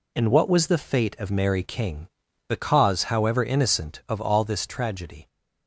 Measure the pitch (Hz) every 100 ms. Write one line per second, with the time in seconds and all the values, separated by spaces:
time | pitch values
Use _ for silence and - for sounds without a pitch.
0 | _ - 113 131 190 175 160 170 - 131
1 | 113 - 98 95 98 95 - - 104 76
2 | 82 _ _ _ _ 117 - 151 110 92
3 | - 113 110 117 117 139 151 - 78 -
4 | - 107 107 104 107 104 - - 120 95
5 | 85 78 - _ _ _